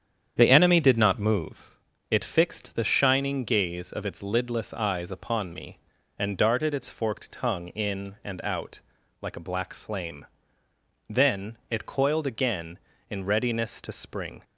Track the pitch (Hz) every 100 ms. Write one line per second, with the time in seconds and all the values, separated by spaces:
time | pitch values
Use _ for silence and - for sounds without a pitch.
0 | _ _ _ - 120 143 175 175 135 113
1 | 107 107 104 104 73 - - _ _ _
2 | _ 107 - - 170 - - - 110 -
3 | 135 135 139 139 113 110 90 87 90 -
4 | 98 - 98 117 120 117 107 - 107 90
5 | 87 85 - 113 92 82 73 - _ _
6 | _ - 101 101 110 123 156 139 - -
7 | 113 104 - - 123 92 87 - 104 98
8 | 98 104 104 92 98 90 - - _ _
9 | _ _ 95 - 87 90 92 - - 104
10 | 85 76 - _ _ _ _ _ _ _
11 | - 107 139 98 101 113 _ 113 - -
12 | 139 156 143 113 127 92 82 87 _ _
13 | _ 98 95 107 123 117 117 - - -
14 | - 101 82 76 _